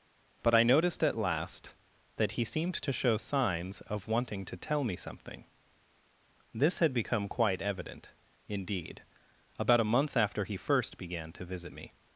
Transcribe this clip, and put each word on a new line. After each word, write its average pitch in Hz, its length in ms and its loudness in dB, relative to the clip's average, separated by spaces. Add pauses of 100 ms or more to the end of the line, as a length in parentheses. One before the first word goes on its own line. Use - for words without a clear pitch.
(420)
But - 120 4
I 113 100 6
noticed 160 400 4
at 147 140 0
last, 90 560 -2 (420)
that 107 160 2
he 117 120 0
seemed 165 300 -2
to - 180 -2
show 120 240 2
signs 95 640 0
of 107 240 -4
wanting 110 380 0
to - 140 -8
tell 147 260 -2
me 95 140 -2
something. - 480 -10 (1080)
This 139 260 2
had 156 120 4
become 104 380 0
quite 98 320 2
evident, 92 480 -4 (360)
indeed, 98 580 -4 (540)
about 117 220 4
a 110 60 2
month 127 320 2
after 107 260 0
he 95 140 -4
first - 400 -2
began 85 340 -8
to 90 140 -10
visit 87 280 -6
me. 90 220 -14 (220)